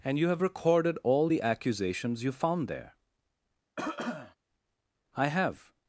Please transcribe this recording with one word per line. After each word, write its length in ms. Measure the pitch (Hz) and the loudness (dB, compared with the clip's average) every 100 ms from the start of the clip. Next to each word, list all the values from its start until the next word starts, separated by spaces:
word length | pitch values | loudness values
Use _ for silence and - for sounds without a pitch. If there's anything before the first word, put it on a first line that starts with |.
'And 140 | 135 147 | -2 0
you 100 | 170 | 2
have 140 | 170 | 2
recorded 560 | 185 - 165 170 165 160 | -2 2 4 4 4 0
all 260 | 120 139 160 | 2 4 4
the 140 | 160 | 2
accusations 800 | 117 113 131 101 92 92 120 117 | 0 0 -2 -2 -2 -2 -4 -4
you 80 | 127 | -4
found 360 | 135 165 175 123 | -2 -2 0 -4
there?' 280 | 127 117 _ _ _ _ _ _ _ _ - 285 - 233 165 117 _ _ _ _ _ _ _ _ - | -6 -10 _ _ _ _ _ _ _ _ -10 -8 -8 -8 -10 -14 _ _ _ _ _ _ _ _ -4
'I 100 | 143 | -2
have.' 480 | 170 165 - - _ | 0 -2 -4 -20 _